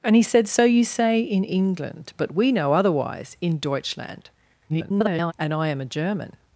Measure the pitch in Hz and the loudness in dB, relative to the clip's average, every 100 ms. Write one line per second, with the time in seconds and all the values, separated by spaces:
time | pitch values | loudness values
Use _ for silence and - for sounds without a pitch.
0 | 226 226 226 233 208 - 240 240 226 - | 6 4 6 2 2 2 4 4 2 0
1 | 226 226 233 196 - 185 190 175 143 - | 2 2 0 -2 0 0 0 -2 -8 -10
2 | - - 131 160 254 226 143 156 196 151 | -18 -6 -2 0 2 2 2 2 2 0
3 | - - - - 175 160 143 139 - - | -2 -8 -14 -6 -4 -2 -2 -4 -6 -10
4 | 117 - - _ _ _ _ 160 170 202 | -12 -14 -20 _ _ _ _ -4 -2 0
5 | 208 165 170 - 156 156 160 139 131 151 | 0 0 -4 -4 -4 -2 -2 -4 -6 -4
6 | 170 202 - - _ | -4 -4 -8 -16 _